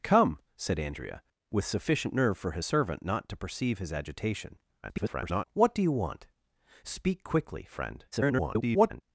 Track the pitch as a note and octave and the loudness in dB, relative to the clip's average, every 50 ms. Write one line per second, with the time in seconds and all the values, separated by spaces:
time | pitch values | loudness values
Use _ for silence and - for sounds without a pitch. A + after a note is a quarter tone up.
0 | - - G3 A3+ G#3+ - D#2 - _ _ _ - - - F2+ D2+ D2+ D2 C#2+ - | 4 6 6 8 8 6 2 -4 _ _ _ -8 -2 -2 0 0 0 -4 -6 -8
1 | B1+ G1+ G1+ - _ _ _ _ _ _ - G#2 - - - G2+ - - D#3+ - | -10 -10 -12 -14 _ _ _ _ _ _ -2 -2 0 0 -2 -2 2 2 0 2
2 | - A#2+ - B2+ C3 A2+ F#2 - - F2+ C#2+ E2+ E2 - - D3+ C3 F2+ D#2 - | 0 -2 0 2 2 2 2 0 -4 -4 -4 -4 -4 0 0 0 0 0 -4 -6
3 | - F2+ G2+ G#2+ - - F#2 - - F#2 - - B2+ B2 A2+ G2 F#2+ D2+ D#2+ D2 | -2 -2 -2 -2 -4 -8 -10 -10 -8 -10 -6 -2 -2 -2 -2 -2 -4 -4 -4 -6
4 | C#2+ D#2 D2+ - - A2 G#2 - - - - - _ _ _ _ - - - - | -6 -6 -8 -4 -4 -4 -4 -4 -8 -14 -16 -20 _ _ _ _ -14 -10 -6 -4
5 | - - - C2 G#2+ - F2 G2+ - _ _ G3 A3+ A#3 - G#3+ F#3+ E3 C#3+ A#2+ | -4 -4 -4 -6 -4 -2 -2 -4 -4 _ _ 4 4 4 4 2 2 2 2 0
6 | F#2 D#2 - - - _ _ _ _ _ _ _ _ _ - - _ - - - | -2 -4 -6 -10 -16 _ _ _ _ _ _ _ _ _ -20 -18 _ -14 -14 -2
7 | - F#3 F#3 - _ - - D#3+ - - - - - - - - C2 G#1+ G#1+ - | -2 -2 -2 -2 _ 0 0 0 0 0 -10 -10 -10 -12 -8 -6 -6 -6 -6 -12
8 | - _ - A3+ A3+ C#3+ B2 C3 - C3+ - - - A#2+ A#2 - A3 G#3+ - - | -16 _ 0 2 2 4 4 2 0 0 -2 0 0 2 6 6 4 4 2 -14
9 | _ _ | _ _